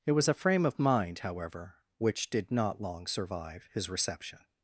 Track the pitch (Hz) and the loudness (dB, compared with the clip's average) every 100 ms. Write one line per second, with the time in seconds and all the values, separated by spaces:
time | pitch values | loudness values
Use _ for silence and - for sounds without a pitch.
0 | - 147 147 147 190 185 165 - 139 123 | 2 4 4 2 2 4 2 2 4 4
1 | 87 85 95 87 85 87 87 - _ _ | 2 -4 -6 -6 -8 -8 -12 -16 _ _
2 | 113 - - 113 98 123 107 - 101 87 | 0 0 -2 -2 0 0 0 -2 -6 -6
3 | 90 - 92 90 80 82 - 110 92 92 | -6 -6 -4 -6 -8 -12 -8 -6 -4 -4
4 | - 85 - - _ _ | -4 -6 -12 -16 _ _